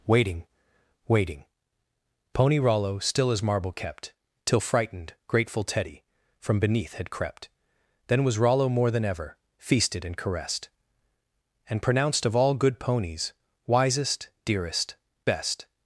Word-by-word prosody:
Waiting, 95 Hz, -7 st, +3 dB, 0.6 s
waiting, 90 Hz, -11 st, +1 dB, 0.9 s
Pony 140 Hz, +4 st, +5 dB
Rollo 105 Hz, -6 st, +2 dB
Still 130 Hz, +6 st, +2 dB
as 110 Hz, -4 st, 0 dB
marble 100 Hz, -3 st, 0 dB
kept, -, -, -9 dB, 0.3 s
Till -, -, +4 dB
frightened, 95 Hz, -8 st, -1 dB
grateful 115 Hz, -2 st, +1 dB
Teddy -, -, -4 dB, 0.4 s
From 110 Hz, -2 st, 0 dB
beneath 110 Hz, +1 st, 0 dB
had -, -, -8 dB
crept. -, -, -7 dB, 0.6 s
Then 125 Hz, +3 st, +3 dB
was 125 Hz, -5 st, +1 dB
Rollo 130 Hz, +3 st, +5 dB
more 120 Hz, -1 st, +3 dB
than 115 Hz, -2 st, 0 dB
ever 95 Hz, -4 st, -6 dB, 0.2 s
Feasted 90 Hz, -, +2 dB
and 85 Hz, -1 st, -9 dB
caressed, -, -, -4 dB, 1.0 s
And 110 Hz, -1 st, -3 dB
pronounced 135 Hz, +4 st, +2 dB
of 120 Hz, -1 st, +1 dB
all 130 Hz, +3 st, +5 dB
good 135 Hz, -3 st, +2 dB
ponies 95 Hz, -11 st, -2 dB, 0.3 s
Wisest, 130 Hz, +3 st, +2 dB
dearest, 90 Hz, -7 st, -1 dB, 0.3 s
best. -, -, -1 dB
115 Hz, 130 wpm, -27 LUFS, 100-125 Hz, 1.0 s, Pony